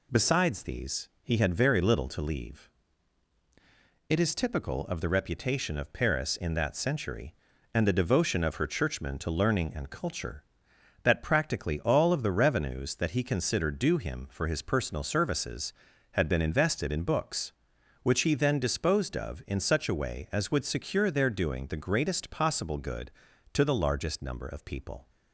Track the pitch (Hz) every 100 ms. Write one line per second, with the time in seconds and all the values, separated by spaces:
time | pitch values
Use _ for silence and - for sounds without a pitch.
0 | _ 120 - 165 180 95 - 62 65 -
1 | - _ - 113 98 87 131 107 92 107
2 | 65 - 76 73 57 - - _ _ _
3 | _ _ _ _ _ _ _ _ _ _
4 | _ 156 170 - 240 226 - 127 - 85
5 | 82 95 92 82 123 139 - 76 71 -
6 | 120 69 67 - 85 80 73 - 127 147
7 | - 117 - _ _ _ _ 113 104 90
8 | 90 135 170 - 82 - 76 - 151 -
9 | 69 67 - 82 107 101 80 76 69 -
10 | 175 - 58 - _ _ _ _ _ _
11 | 123 113 - 151 151 113 - 73 110 139
12 | 170 170 110 90 143 113 71 64 71 -
13 | 85 123 123 101 - 104 78 71 151 175
14 | 87 62 67 - 80 78 - 131 - 76
15 | - 156 165 151 - 57 - _ - _
16 | _ - 80 85 80 92 160 - 71 73
17 | 87 147 - - - _ _ _ _ _
18 | 123 127 170 135 143 147 123 - 160 208
19 | 190 62 55 65 - 98 - 156 - 82
20 | 65 60 - 104 101 147 - 131 - 190
21 | 208 143 135 98 80 64 69 80 90 107
22 | 165 - - - 156 - 80 73 71 60
23 | 58 - - _ _ - 143 127 73 71
24 | 78 - 67 62 62 - - 67 - -
25 | - _ _